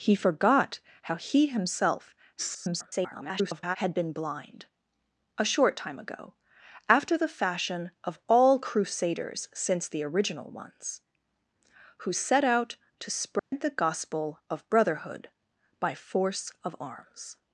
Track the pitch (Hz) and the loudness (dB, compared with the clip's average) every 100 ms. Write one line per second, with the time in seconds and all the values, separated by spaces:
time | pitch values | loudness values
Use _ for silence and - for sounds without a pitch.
0 | - 202 190 156 202 269 - - - - | 4 4 4 4 6 6 4 -6 -18 -18
1 | - 165 - 277 294 240 180 - 185 - | -8 -6 2 4 4 2 -2 0 0 0
2 | - _ _ - - - 180 170 - - | -8 _ _ -12 -10 -6 -4 -6 -4 -4
3 | 180 - 143 185 196 160 175 185 185 170 | -4 -6 -8 -4 -4 -4 -6 -2 -2 -2
4 | 165 156 156 143 131 - - _ _ _ | -4 -6 -8 -8 -12 -20 -20 _ _ _
5 | _ _ _ - 214 - 240 - 160 139 | _ _ _ -2 0 4 2 2 -12 -10
6 | 214 - - _ _ _ - - - 247 | -12 -14 -16 _ _ _ -20 -18 4 4
7 | - 330 311 - 190 175 - 175 175 _ | 4 -2 -2 -2 -2 -2 -4 -6 -8 _
8 | - 165 - 240 262 262 - 220 196 - | -10 -8 4 8 8 6 2 0 0 -2
9 | 175 165 - - - - - 180 - 156 | -2 -2 -6 -10 -12 -8 -2 -2 -2 -6
10 | 147 175 202 151 - - 104 _ - - | -2 0 0 -4 -12 -16 -16 _ -12 -12
11 | _ _ _ _ _ _ _ - - _ | _ _ _ _ _ _ _ -20 -20 _
12 | 196 175 - 262 269 240 233 - _ _ | -4 -4 2 4 4 2 0 -10 _ _
13 | - - - - _ 277 302 285 160 160 | -10 -8 -2 -4 _ -4 -4 0 0 -2
14 | - 156 156 151 _ 156 _ 220 208 156 | -6 -4 -4 -8 _ -8 _ 2 2 -2
15 | 180 - - _ _ _ _ _ 175 135 | -8 -14 -16 _ _ _ _ _ -4 -4
16 | - 190 190 190 - _ 180 - - - | -2 0 0 -2 -10 _ -10 -10 -12 -14
17 | - - - - _ | -18 -18 -16 -18 _